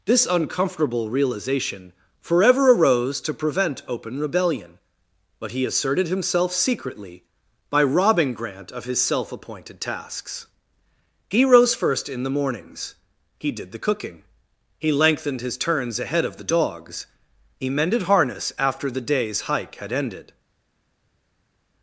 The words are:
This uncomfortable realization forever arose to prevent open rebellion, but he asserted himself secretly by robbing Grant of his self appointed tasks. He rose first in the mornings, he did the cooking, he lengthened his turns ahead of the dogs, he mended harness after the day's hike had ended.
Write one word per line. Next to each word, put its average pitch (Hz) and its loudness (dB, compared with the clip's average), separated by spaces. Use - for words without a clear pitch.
This 240 4
uncomfortable 156 0
realization 117 -2
forever 247 6
arose 139 4
to 143 -4
prevent 151 -2
open 120 -6
rebellion, 147 -2
but 110 -8
he 127 -2
asserted 139 0
himself 180 0
secretly 104 -4
by 147 2
robbing 160 2
Grant 101 -10
of 123 -8
his 123 -4
self 135 -2
appointed 101 -12
tasks. - -10
He 247 4
rose 247 8
first 147 0
in 127 -4
the 135 -2
mornings, 135 -4
he 151 -4
did 101 -10
the 110 -12
cooking, 113 -4
he 156 0
lengthened 139 2
his 123 -6
turns 123 -2
ahead 143 0
of 95 -6
the 104 -14
dogs, 95 -2
he 131 -4
mended 170 0
harness 151 2
after 135 -2
the 127 -4
day's 117 -2
hike 120 -4
had 101 -10
ended. 117 -4